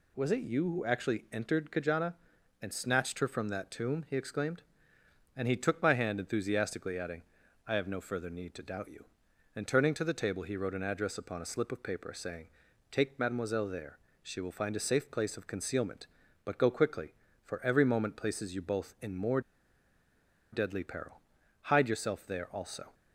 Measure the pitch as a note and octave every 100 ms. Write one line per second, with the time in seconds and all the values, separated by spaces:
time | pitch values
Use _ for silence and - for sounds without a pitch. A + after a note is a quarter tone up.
0 | _ - C#3 B3 G#2+ B2 F3 E3+ A2+ A#2+
1 | - A2 - A2+ A2+ D#3+ D3+ E3 D3 D#3
2 | E3+ E3+ _ _ _ _ G#2 - B2 B2+
3 | C3 - C3+ - G#2+ G2 - - A#2+ D#3
4 | D#3 C3+ - - D3 F3 _ _ _ _
5 | _ _ _ - A#2+ B2 - D#3+ E3 B2+
6 | A2+ G2+ F#2+ A2 G2 G#2 G#2 F2+ F#2+ F2+
7 | F2 E2+ - _ _ _ - A2 F#2+ G2
8 | - F#2+ F2 E2+ F2 - - F#2 - -
9 | - _ _ _ _ - G2+ C3 D3 D3+
10 | E3 E3 G#2 F#2 F2 G2 F#2+ F#2+ F#2+ G2+
11 | G2+ - - F2+ E2+ - A#2+ B2 - F2+
12 | - - F2+ E2+ D#2+ _ _ _ _ -
13 | C#3+ - A#2+ A#2+ A2 A2 G2+ F2+ D2 -
14 | _ _ - - F2+ - G#2 G#2+ - C3+
15 | - - G#2+ - - G2 - C3 G#2+ -
16 | - _ _ _ - - B2+ - D3+ -
17 | D#2 _ _ _ - G#2 B2+ C3 C3+ A#2
18 | G#2+ - A2 - G2+ F#2+ F2 G2+ - -
19 | A2 F#2 G#2+ C3 - _ _ _ _ _
20 | _ _ _ _ _ A2+ G2+ G2 E2+ D#2
21 | D#2 - _ _ _ _ - D3 B2 A2
22 | A2+ F#2+ - F#2 F2 G2+ F2 - - _
23 | _